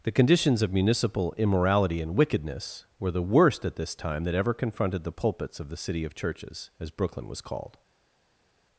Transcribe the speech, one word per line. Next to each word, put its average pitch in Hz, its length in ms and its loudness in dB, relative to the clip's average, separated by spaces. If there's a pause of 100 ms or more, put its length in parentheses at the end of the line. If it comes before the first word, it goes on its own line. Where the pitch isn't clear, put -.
The 110 80 -2
conditions 127 520 4
of 92 100 0
municipal 98 640 2
immorality 95 640 4
and 80 140 -4
wickedness 80 720 -2 (140)
were 95 120 -2
the 87 100 0
worst 120 440 4
at 92 100 -2
this - 180 -6
time 80 300 -6
that 87 100 -2
ever 98 180 0
confronted 101 520 -4
the 82 80 -6
pulpits - 480 -4
of 73 100 -10
the 78 80 -10
City 82 260 -4
of 76 120 -8
Churches, - 640 -10
as 82 100 -8
Brooklyn 76 380 -6
was - 140 -12
called. - 360 -12 (1000)